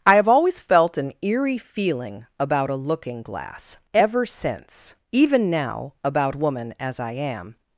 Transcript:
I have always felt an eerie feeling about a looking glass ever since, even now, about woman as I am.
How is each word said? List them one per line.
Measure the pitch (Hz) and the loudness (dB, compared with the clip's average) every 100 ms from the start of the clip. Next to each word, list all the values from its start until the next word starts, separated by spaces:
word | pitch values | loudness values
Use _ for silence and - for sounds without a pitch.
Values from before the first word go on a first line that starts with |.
I | - | 6
have | 202 208 | 6 6
always | 262 359 - | 4 4 -2
felt | - 175 170 - | 4 4 4 0
an | 139 - | -6 -4
eerie | 196 240 277 247 | -2 0 -2 -4
feeling | - - 190 131 120 101 120 _ | -8 -4 -2 -2 -6 -12 -18 _
about | 139 143 135 | -2 0 0
a | |
looking | 135 135 160 127 120 | -4 -2 -4 -4 -10
glass | 113 92 50 - - - _ | -8 -10 -10 -8 -6 -8 _
ever | 208 208 240 | 2 4 2
since, | 247 - 151 104 - - - - _ | -2 -2 -4 -6 -10 -8 -8 -10 _
even | 240 294 269 196 | 2 4 4 2
now, | 165 127 110 131 _ | 0 -2 -6 -12 _
about | 143 143 139 | -2 0 -2
woman | 139 151 131 117 - | -2 -4 -4 -10 -8
as | 131 127 | -8 -6
I | 117 | -8
am. | 123 143 110 90 110 _ | -6 -6 -6 -12 -20 _